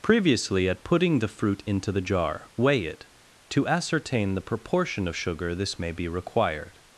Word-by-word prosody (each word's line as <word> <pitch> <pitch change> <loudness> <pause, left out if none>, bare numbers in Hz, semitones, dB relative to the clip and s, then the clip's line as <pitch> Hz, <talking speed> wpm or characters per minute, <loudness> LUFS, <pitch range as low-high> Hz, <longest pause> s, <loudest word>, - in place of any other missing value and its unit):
Previously 120 - +4
at 90 - -2
putting 175 -4 +4
the 110 - 0
fruit 100 -1 -2
into 100 -1 -1
the 100 0 0
jar, 90 - -1
weigh 135 0 +4
it, - - -9 0.4
to 140 - +1
ascertain 145 - 0
the 95 - -2
proportion 115 - -1
of 80 - -6
sugar 85 +1 -3
this 100 +2 -3
may 85 -1 -4
be 85 +1 -5
required. 90 +2 -2
100 Hz, 170 wpm, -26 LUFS, 90-140 Hz, 0.4 s, Previously